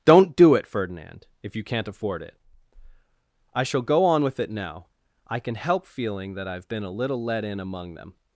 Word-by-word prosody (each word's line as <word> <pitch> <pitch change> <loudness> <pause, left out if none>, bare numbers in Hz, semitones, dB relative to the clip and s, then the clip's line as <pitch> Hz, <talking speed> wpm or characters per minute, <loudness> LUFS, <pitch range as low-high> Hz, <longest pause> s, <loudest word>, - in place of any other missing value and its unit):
"Don't 170 0 +9
do 170 -4 +10
it, - - 0
Ferdinand, 90 -6 -8 0.2
if - - -12
you 110 - -5
can't 110 -2 -4
afford 100 -1 -6
it." - - -16 1.2
"I 125 - 0
shall 135 +1 -1
go 150 +8 +3
on 160 -5 +4
with 135 -1 -2
it - - -2
now. 90 -4 -9 0.4
I 115 - -4
can 120 -1 -7
help 175 - -1
feeling 100 - -7
that 95 0 -8
I've 90 0 -9
been 110 -2 -6
a 95 - -9
little 125 +4 -4
let 115 -2 -3
in 100 -1 -7
among 90 -2 -10
them. 80 - -18
110 Hz, 210 wpm, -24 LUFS, 95-135 Hz, 1.2 s, do